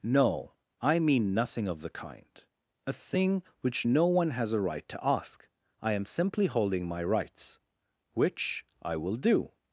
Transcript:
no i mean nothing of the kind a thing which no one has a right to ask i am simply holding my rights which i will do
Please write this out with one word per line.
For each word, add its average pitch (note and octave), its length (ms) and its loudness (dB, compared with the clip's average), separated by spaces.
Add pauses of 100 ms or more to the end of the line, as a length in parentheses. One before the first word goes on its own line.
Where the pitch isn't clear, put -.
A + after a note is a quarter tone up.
no A2+ 500 2 (280)
i D3+ 160 2
mean C3 380 2
nothing A2+ 320 -2
of D#2+ 140 -4
the D#2+ 100 -8
kind - 520 -16 (440)
a C3+ 60 -4
thing F#3 500 0 (160)
which - 260 -2
no C#3+ 240 4
one F3 240 2
has A#2 220 -2
a G#2+ 80 2
right D#2+ 260 -2
to - 180 -10
ask - 440 -4 (320)
i A2 100 -2
am G2+ 140 -2
simply G3 400 0
holding G2+ 420 0
my E2+ 160 -4
rights - 560 -4 (540)
which - 520 -2 (160)
i E2 140 -4
will F2 220 -2
do C3+ 340 2 (220)